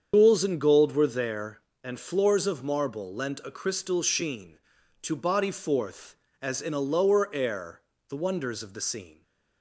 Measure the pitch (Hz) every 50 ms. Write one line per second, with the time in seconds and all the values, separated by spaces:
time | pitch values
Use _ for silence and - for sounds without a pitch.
0 | _ _ - 208 214 226 226 170 180 196 180 151 143 151 147 147 151 139 127 143
1 | 151 139 120 127 120 113 110 107 104 107 104 _ _ _ _ _ - 127 123 117
2 | - - 175 190 196 208 208 196 175 196 175 131 127 143 143 147 147 131 101 110
3 | 98 92 95 110 135 139 143 - - 139 - - - 190 185 - - - 180 175
4 | 160 - - - 170 156 131 107 92 82 78 _ _ _ _ _ _ _ _ _
5 | - - 160 135 113 175 190 208 202 196 180 - - 160 143 127 110 95 90 -
6 | - - - _ _ _ _ _ 135 135 127 127 - 165 151 143 139 135 151 170
7 | 196 196 202 202 202 202 147 143 131 117 107 95 87 85 - _ _ _ _ _
8 | _ _ 139 143 165 185 190 175 135 123 113 107 113 98 98 107 - - - 113
9 | 92 82 78 80 _ _ _ _ _ _ _ _